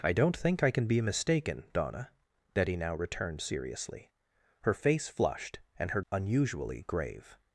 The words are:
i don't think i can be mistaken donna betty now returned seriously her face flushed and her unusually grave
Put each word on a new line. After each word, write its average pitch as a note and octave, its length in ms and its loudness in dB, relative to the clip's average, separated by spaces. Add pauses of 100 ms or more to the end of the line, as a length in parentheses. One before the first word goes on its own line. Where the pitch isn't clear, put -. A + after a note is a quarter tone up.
i E2+ 100 2
don't C#3+ 220 4
think F3 280 0
i C3+ 80 6
can A#2+ 160 2
be A#2 120 4
mistaken A2+ 720 0
donna E2+ 360 -2 (460)
betty F#2 200 2
now E2+ 200 -2
returned E2+ 440 -4
seriously - 680 -6 (520)
her G#2+ 120 4
face D3+ 340 2
flushed - 520 -2 (180)
and F2+ 140 -4
her G2+ 200 0
unusually G2 760 0
grave B1+ 500 -4 (180)